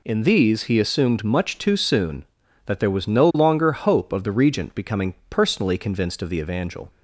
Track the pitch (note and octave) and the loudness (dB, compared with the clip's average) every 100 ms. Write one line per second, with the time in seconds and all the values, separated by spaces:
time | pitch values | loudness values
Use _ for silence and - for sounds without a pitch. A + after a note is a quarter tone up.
0 | - A2 A#2 G#3+ A2 A2 - A2+ G#2 - | -2 0 2 4 4 2 0 0 2 0
1 | B2+ A2+ G#2+ C#3 - - - G3+ - A#2+ | 2 2 0 0 -2 -4 -2 -2 0 0
2 | E2+ C#2 - _ _ _ - G2+ G#2+ G2 | -2 -6 -14 _ _ _ -8 -2 0 0
3 | F#2+ A2+ E3 D3+ D#3 D#3 D#3+ D3 G#3 D3+ | 0 4 4 4 2 4 0 0 0 0
4 | - G2 G2+ G2+ C#3+ C#3 D#2+ - - G#2 | 0 -4 -2 2 2 2 -6 -8 -4 -4
5 | F#2+ - _ - G#3 - F#2+ F2+ - F#2 | -4 -6 _ -2 0 0 -2 -2 -2 -2
6 | F2+ - F2 E2+ D2+ F2+ F2 E2 - _ | -4 -4 -6 -4 -4 -6 -6 -8 -16 _